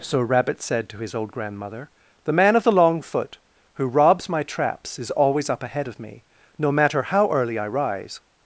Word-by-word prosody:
So 145 Hz, -4 st, -2 dB
Rabbit 125 Hz, +1 st, +1 dB
said 115 Hz, -1 st, -3 dB
to 110 Hz, -, -14 dB
his 110 Hz, -1 st, -9 dB
old 110 Hz, -3 st, -6 dB
grandmother, 105 Hz, +4 st, -10 dB, 0.4 s
"The 150 Hz, -, -1 dB
man 195 Hz, +6 st, +6 dB
of 230 Hz, -, +4 dB
the 230 Hz, -, +5 dB
long 165 Hz, -4 st, +5 dB
foot, -, -, -6 dB, 0.4 s
who 135 Hz, -, -3 dB
robs 150 Hz, +9 st, +4 dB
my 160 Hz, -5 st, -2 dB
traps, -, -, -5 dB
is -, -, -7 dB
always 145 Hz, +1 st, +1 dB
up -, -, -3 dB
ahead 140 Hz, +2 st, -6 dB
of 115 Hz, -, -13 dB
me, 110 Hz, 0 st, -16 dB, 0.3 s
no 150 Hz, -2 st, 0 dB
matter 145 Hz, -1 st, +2 dB
how 200 Hz, +7 st, +2 dB
early 125 Hz, -6 st, -1 dB
I 105 Hz, -, -4 dB
rise. 105 Hz, -, -4 dB
140 Hz, 205 wpm, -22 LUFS, 115-155 Hz, 0.4 s, man